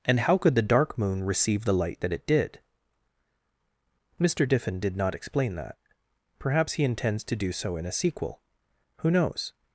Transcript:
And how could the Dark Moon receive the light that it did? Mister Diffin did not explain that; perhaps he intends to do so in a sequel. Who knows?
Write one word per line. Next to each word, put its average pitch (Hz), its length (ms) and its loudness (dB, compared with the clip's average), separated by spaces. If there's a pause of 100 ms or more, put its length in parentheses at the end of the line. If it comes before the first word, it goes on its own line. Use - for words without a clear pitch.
And 127 180 2
how 180 160 4
could 156 180 4
the 120 60 4
Dark 120 360 2
Moon 95 260 -2
receive 104 420 0
the 101 100 2
light 87 260 -2
that 90 120 -2
it - 140 -8
did? 147 320 0 (1600)
Mister 170 280 2
Diffin 117 360 0
did 92 160 -2
not 95 180 0
explain 123 420 -4
that; 69 200 -10 (640)
perhaps 151 360 0
he 151 100 0
intends 110 400 0
to - 120 -4
do 98 160 -2
so 90 240 -4
in 82 80 -6
a 90 80 -6
sequel. - 480 -4 (600)
Who 156 100 2
knows? 170 420 0 (220)